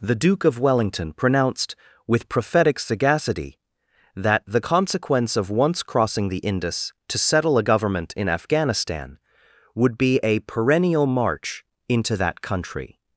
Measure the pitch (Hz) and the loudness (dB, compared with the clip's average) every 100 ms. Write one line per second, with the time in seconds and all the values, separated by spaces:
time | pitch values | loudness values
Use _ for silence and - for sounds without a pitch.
0 | 101 113 165 196 165 120 135 127 101 - | -2 2 2 4 2 2 2 2 0 -4
1 | 80 - 127 135 131 - - - _ _ | -8 -2 2 2 0 -2 -8 -10 _ _
2 | - 113 - 123 - 170 156 131 - 104 | -2 -2 0 -4 0 2 4 0 -6 0
3 | 135 151 - 85 69 - _ _ _ _ | 2 0 -2 -4 -6 -14 _ _ _ _
4 | _ - 104 107 - 113 - 170 190 185 | _ -4 0 0 0 -2 2 0 0 -4
5 | - 131 117 113 95 107 147 170 - 123 | 0 0 2 -2 -2 0 0 0 -2 0
6 | 110 - 101 92 104 95 85 - - _ | 0 0 -2 -2 -2 -2 -4 -6 -10 _
7 | - - - 156 160 127 107 110 107 95 | -8 -4 2 2 4 2 4 2 2 -2
8 | 82 - 98 82 - 151 147 104 - 80 | -4 -4 -2 -2 0 0 0 -2 -4 -8
9 | 65 71 _ _ _ _ _ - 123 113 | -10 -16 _ _ _ _ _ 0 0 2
10 | 131 127 110 107 - 117 117 160 180 160 | 2 2 2 0 -2 -2 2 2 2 2
11 | 139 127 107 76 - - _ _ - 120 | 2 2 0 -2 -8 -12 _ _ -2 0
12 | 110 104 87 - - 95 85 - 65 _ | 0 0 -2 -4 -6 -6 -4 -10 -10 _
13 | _ | _